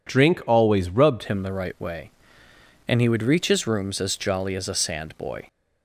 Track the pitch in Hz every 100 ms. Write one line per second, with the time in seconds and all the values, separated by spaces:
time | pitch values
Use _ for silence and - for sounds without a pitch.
0 | - 127 151 175 - 117 113 101 90 98
1 | 151 113 - 101 95 95 92 - 92 82
2 | 69 _ _ - - - - _ - 120
3 | 117 113 110 170 - 196 - 107 98 -
4 | 95 - 104 92 95 95 95 92 - 78
5 | 80 - 67 57 - _ _ _